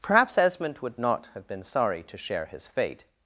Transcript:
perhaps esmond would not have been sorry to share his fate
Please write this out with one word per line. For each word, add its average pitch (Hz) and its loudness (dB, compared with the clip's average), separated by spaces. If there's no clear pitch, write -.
perhaps 226 4
esmond 180 0
would 120 -8
not 120 0
have 95 -14
been 98 -10
sorry 98 -2
to - -16
share 85 -6
his - -16
fate 90 -4